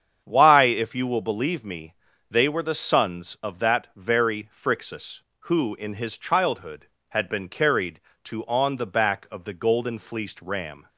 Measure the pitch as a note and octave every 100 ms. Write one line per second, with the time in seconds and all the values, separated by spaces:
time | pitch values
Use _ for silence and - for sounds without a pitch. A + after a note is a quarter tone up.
0 | _ _ - B2+ D#3 C#3+ B2+ A2 A2+ B2
1 | B2+ A#2+ G2+ G#2 C#3+ F3 G#2+ E2+ D#2+ _
2 | _ _ _ A2+ C#3 D3+ D#3 D3+ - D3
3 | G#2 F2 E2+ - G#2 F2 A2+ A#2+ - -
4 | F#2+ A#2 A#2 G#2+ G#2 _ C3+ A#2 - D2+
5 | - - _ _ - E3+ A#2+ - G#2+ G2+
6 | A2+ - - F3+ F3+ A#2+ E2 D2+ _ _
7 | _ A2 G2 G#2 F#2 - D3+ B2 F2+ D#2+
8 | _ _ - G#2+ - A#2+ C#3 C3+ A2 A2+
9 | G#2+ G2 - G2 F#2+ F2+ A2+ A#2 A#2+ A2+
10 | - A2+ G#2 - E2+ G2 D#2+ C#2+ -